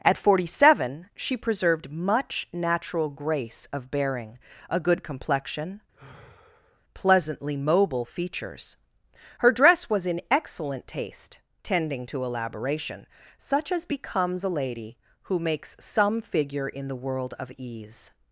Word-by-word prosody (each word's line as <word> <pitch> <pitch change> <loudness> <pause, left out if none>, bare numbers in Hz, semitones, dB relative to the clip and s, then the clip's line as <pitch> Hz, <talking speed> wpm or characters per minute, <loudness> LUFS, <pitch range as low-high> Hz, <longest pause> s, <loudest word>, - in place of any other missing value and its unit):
At - - +6
forty 190 -4 +4
seven 175 - +5
she 260 - -1
preserved 175 - +1
much 200 - -1
natural 170 -2 -1
grace 145 -5 -2
of 130 -2 -8
bearing, 130 -5 -3 0.3
a 175 - 0
good 175 +1 +2
complexion, 150 +6 -4 1.1
pleasantly 155 -7 +3
mobile 140 -3 +2
features. 175 +8 -5 0.6
Her 240 -1 +8
dress 300 +4 +7
was 195 -4 +1
in 175 -1 -1
excellent 150 - +1
taste, - - -5 0.2
tending 150 -8 -1
to 130 +1 -3
elaboration, 125 +5 -4 0.3
such 285 +6 0
as 345 -1 -1
becomes 185 - -2
a 195 - 0
lady 125 -9 -5 0.2
who 185 -2 -1
makes 160 -3 -2
some 210 +2 +3
figure 140 -9 -2
in 135 0 -8
the 130 -2 -7
world 130 -1 -4
of 130 -1 -8
ease. 115 -4 -4
155 Hz, 130 wpm, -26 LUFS, 135-190 Hz, 1.1 s, Her